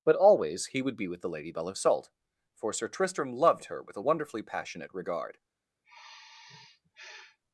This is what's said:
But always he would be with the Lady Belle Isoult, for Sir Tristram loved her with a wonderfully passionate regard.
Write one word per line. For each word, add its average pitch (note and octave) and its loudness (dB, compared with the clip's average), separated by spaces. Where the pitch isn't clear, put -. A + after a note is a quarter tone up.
But D#3+ 6
always D3 6
he C3+ -4
would C3 -2
be G2+ -4
with F2 -8
the F#2+ -6
Lady D#2 -8
Belle E2 -4
Isoult, G2 2
for G#2+ -4
Sir A2+ -4
Tristram F3 -4
loved C#3 4
her C2+ -10
with - -14
a G2+ -8
wonderfully C3+ -2
passionate E2 -8
regard. F2 -6